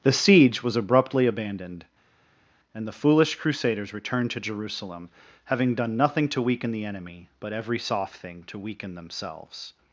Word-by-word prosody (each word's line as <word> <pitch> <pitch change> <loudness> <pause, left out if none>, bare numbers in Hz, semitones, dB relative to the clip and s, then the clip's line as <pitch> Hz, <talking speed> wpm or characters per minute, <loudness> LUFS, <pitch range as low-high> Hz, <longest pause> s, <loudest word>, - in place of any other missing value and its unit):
The 135 - +5
siege 135 - +7
was 120 -2 -2
abruptly 130 +3 +3
abandoned, 100 -6 -6 0.9
and 110 0 -9
the - - -8
foolish 155 +1 +3
Crusaders 115 -9 -2
returned 120 +3 -3
to - - -5
Jerusalem, 105 -5 -8 0.4
having 125 -2 0
done 115 -2 -3
nothing 145 +3 +2
to 140 -3 -2
weaken 120 -1 -2
the 110 -1 -6
enemy, 90 -3 -12
but 105 0 -9
every 115 +1 -4
soft 100 -4 -4
thing 85 -2 -16
to 105 - -13
weaken 100 -2 -11
themselves. 85 -1 -12
110 Hz, 155 wpm, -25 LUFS, 100-125 Hz, 0.9 s, siege